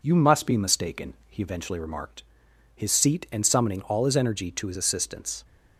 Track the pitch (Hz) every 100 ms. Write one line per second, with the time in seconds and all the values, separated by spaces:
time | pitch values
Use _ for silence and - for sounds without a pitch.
0 | 139 175 147 147 - 120 95 - 85 -
1 | - - _ - 92 87 - 87 80 73
2 | 71 - _ _ _ _ _ - 107 -
3 | 143 165 - 107 - 127 117 95 - 107
4 | 135 135 123 101 90 - 98 92 - 92
5 | - 82 - - - _ _